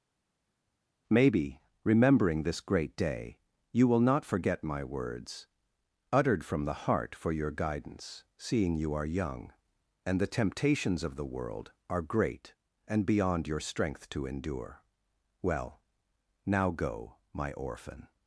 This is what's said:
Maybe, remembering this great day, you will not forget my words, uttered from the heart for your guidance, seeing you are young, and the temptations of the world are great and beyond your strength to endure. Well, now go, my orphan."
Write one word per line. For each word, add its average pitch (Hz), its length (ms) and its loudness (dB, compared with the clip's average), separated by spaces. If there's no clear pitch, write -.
Maybe, 104 500 6
remembering 110 600 6
this 82 180 -4
great 85 340 0
day, 60 440 -4
you 120 160 4
will 120 100 4
not 131 260 2
forget 90 380 -2
my 71 220 -4
words, 62 600 -10
uttered 127 320 2
from 73 180 -2
the 71 220 -6
heart 67 280 0
for 85 200 -4
your 76 180 -2
guidance, 73 720 -8
seeing 92 400 0
you 78 160 -2
are 76 120 -2
young, 78 460 -6
and 92 160 0
the 98 60 2
temptations 107 760 0
of 69 140 -6
the 71 80 -6
world 60 480 -8
are 90 120 0
great 78 520 -2
and 107 180 0
beyond 92 440 2
your 76 120 -4
strength - 500 -4
to 67 160 -4
endure. 65 540 -8
Well, 71 400 -2
now 95 260 2
go, 58 460 -6
my 71 200 -4
orphan." 64 540 -10